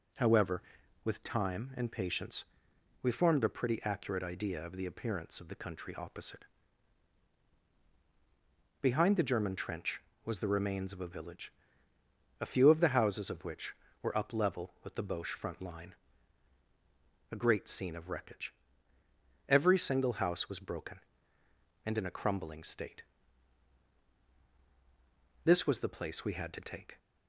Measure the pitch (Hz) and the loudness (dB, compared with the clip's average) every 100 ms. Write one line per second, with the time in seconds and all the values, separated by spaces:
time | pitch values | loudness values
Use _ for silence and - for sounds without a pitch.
0 | _ - 120 113 98 90 - - _ _ | _ 0 6 6 6 -2 -6 -20 _ _
1 | 110 104 - 113 95 92 131 123 120 - | -4 -4 -2 -2 0 -2 -6 -4 -4 -2
2 | 90 - - - - _ _ _ _ _ | -2 -2 -4 -10 -12 _ _ _ _ _
3 | 127 - 170 151 110 - 117 117 107 98 | -2 4 4 4 2 0 -2 0 -2 -4
4 | - 95 90 92 104 82 85 92 90 - | -4 -4 -4 -4 -2 -2 -6 -6 -6 -4
5 | 117 95 82 - 85 95 87 82 - 85 | -4 -4 -6 -12 -12 -10 -8 -8 -10 -8
6 | 85 - - - - _ _ _ _ _ | -10 -8 -10 -12 -20 _ _ _ _ _
7 | _ _ _ _ _ _ _ _ _ _ | _ _ _ _ _ _ _ _ _ _
8 | _ _ _ _ _ _ _ _ 131 131 | _ _ _ _ _ _ _ _ 2 4
9 | 180 190 135 120 104 95 - 85 - - | 4 4 4 2 2 -2 -6 -4 -6 -8
10 | _ _ - 107 104 101 101 98 95 95 | _ _ -6 -2 0 2 2 -2 -4 -6
11 | 90 87 82 87 - _ _ _ _ _ | -8 -8 -10 -12 -16 _ _ _ _ _
12 | _ _ _ _ - 127 139 160 160 127 | _ _ _ _ -2 6 8 8 6 4
13 | 107 101 98 87 87 80 - - - _ | 4 0 -4 -6 -6 -8 -10 -12 -20 _
14 | 117 107 - 110 104 90 90 _ - - | -2 -2 -2 0 0 0 -10 _ -8 -6
15 | 101 85 85 - 95 82 92 85 87 - | -4 -4 -4 -6 -6 -6 -10 -10 -14 -20
16 | _ _ _ _ _ _ _ _ _ _ | _ _ _ _ _ _ _ _ _ _
17 | _ _ _ 107 117 107 - - 92 82 | _ _ _ 2 4 4 2 -4 -4 -6
18 | 85 80 - - - _ _ _ _ _ | -6 -6 -8 -12 -14 _ _ _ _ _
19 | _ _ _ _ - 139 170 185 - 135 | _ _ _ _ 4 4 6 4 2 2
20 | 127 113 95 87 - 98 - 85 - - | 0 0 -2 -2 -6 -6 -6 -8 -8 -16
21 | _ _ _ _ _ _ _ _ 110 110 | _ _ _ _ _ _ _ _ -4 -2
22 | 92 - 107 98 82 78 78 - 73 - | -4 -2 0 0 -4 -8 -8 -8 -8 -10
23 | - _ _ _ _ _ _ _ _ _ | -20 _ _ _ _ _ _ _ _ _
24 | _ _ _ _ _ _ _ _ _ _ | _ _ _ _ _ _ _ _ _ _
25 | _ _ _ _ 160 175 - 131 107 - | _ _ _ _ 6 6 6 0 -2 -4
26 | 82 - 107 98 82 - - 85 - - | -6 -4 -4 -4 -8 -8 -10 -12 -14 -20
27 | _ _ | _ _